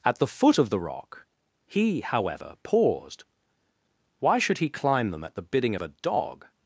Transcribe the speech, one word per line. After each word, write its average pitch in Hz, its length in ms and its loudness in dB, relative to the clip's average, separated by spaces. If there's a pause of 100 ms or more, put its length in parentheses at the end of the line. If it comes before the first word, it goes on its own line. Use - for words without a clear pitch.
At - 140 2
the 139 80 2
foot - 300 4
of 127 120 2
the 101 100 -2
rock 76 460 -10 (420)
he, 202 340 0
however, 85 600 -4
paused. 151 640 0 (920)
Why 190 200 4
should 202 180 0
he - 120 0
climb 131 420 0
them 80 120 -8
at 80 120 -12
the 95 80 -8
bidding 120 320 0
of 90 100 -4
a 80 80 -8 (100)
dog? 85 460 -4 (180)